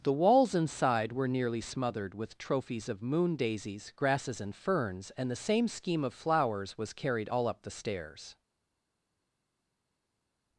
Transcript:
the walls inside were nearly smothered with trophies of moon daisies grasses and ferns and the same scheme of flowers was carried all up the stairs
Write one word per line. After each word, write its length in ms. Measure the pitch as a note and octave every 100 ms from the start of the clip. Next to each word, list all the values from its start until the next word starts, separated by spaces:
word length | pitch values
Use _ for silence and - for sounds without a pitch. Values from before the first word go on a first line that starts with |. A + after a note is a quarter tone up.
the 100 | C#3+
walls 420 | C#3 F3+ C4 B3
inside 560 | F3 D#3+ - C#3 A#2 A2+
were 160 | A#2+ C3
nearly 340 | B2+ B2 A#2
smothered 540 | - - B2 G#2+ G2
with 240 | G2+ A2 -
trophies 500 | - C#3 - A#2 G#2
of 140 | G2
moon 320 | A#2 D#3 F3
daisies 580 | D3+ A#2 G#2+ G#2+ G2+ -
grasses 460 | - C#3 C#3 - A2+
and 140 | G2+
ferns 560 | - - F#3 A2 F#2 G2+
and 180 | - B2+
the 60 |
same 320 | A#2+ - G#3+ A#3
scheme 360 | - - E3
of 100 | C3
flowers 640 | - D#3+ D#3+ B2+ G2+ G2
was 160 | - G#2+
carried 380 | - C#3+ A#2 G#2
all 220 | B2 A#2+
up 140 | -
the 80 | -
stairs 680 | - A#2 F#2+ D2+ C#2 - - _ _ _ _ _ _ _ _ _ _ _ _ _ _ _ _ _ _ _ _ _